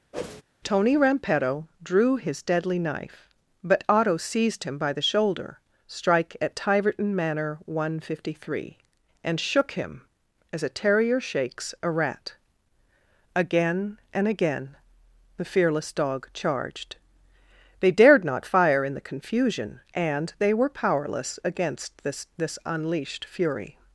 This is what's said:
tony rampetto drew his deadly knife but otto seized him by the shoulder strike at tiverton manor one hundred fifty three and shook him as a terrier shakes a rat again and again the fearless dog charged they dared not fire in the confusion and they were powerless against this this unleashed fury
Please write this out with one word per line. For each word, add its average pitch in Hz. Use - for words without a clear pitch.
tony 214
rampetto 160
drew 226
his 170
deadly 175
knife -
but 180
otto 214
seized 226
him 139
by 143
the 147
shoulder -
strike -
at -
tiverton 208
manor 156
one 156
hundred 160
fifty -
three -
and 160
shook -
him 127
as 156
a 135
terrier 226
shakes -
a 175
rat 156
again 180
and 196
again 143
the 180
fearless 160
dog 135
charged -
they 185
dared 220
not 131
fire 147
in 139
the 135
confusion 139
and 156
they 208
were 240
powerless 143
against -
this -
this 160
unleashed 160
fury 139